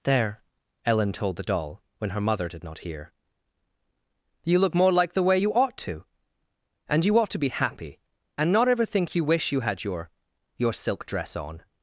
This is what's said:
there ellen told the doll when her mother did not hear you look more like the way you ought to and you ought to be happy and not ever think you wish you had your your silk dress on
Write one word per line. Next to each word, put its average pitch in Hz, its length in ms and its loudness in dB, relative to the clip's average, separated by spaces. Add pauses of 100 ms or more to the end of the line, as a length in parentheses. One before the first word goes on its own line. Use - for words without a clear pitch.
there 120 400 0 (400)
ellen 110 280 2
told 95 240 -2
the 95 80 -6
doll 85 400 -4 (160)
when 104 100 -4
her 101 120 -4
mother 101 260 0
did 85 160 -10
not 80 160 -10
hear 78 340 -10 (1300)
you 175 140 4
look 185 160 4
more 185 180 6
like 175 220 2
the 190 80 2
way 185 160 4
you 202 180 0
ought 254 240 0
to - 280 -8 (840)
and 156 160 2
you 208 160 4
ought 220 120 0
to 147 140 -2
be 135 40 0
happy 92 500 -6 (380)
and 160 160 2
not 233 160 4
ever 233 160 2
think 185 280 -2
you 170 120 0
wish 156 260 0
you 139 80 0
had 110 240 -4
your 87 260 -6 (480)
your 117 140 2
silk - 340 -4
dress - 300 -6
on 82 280 -8 (200)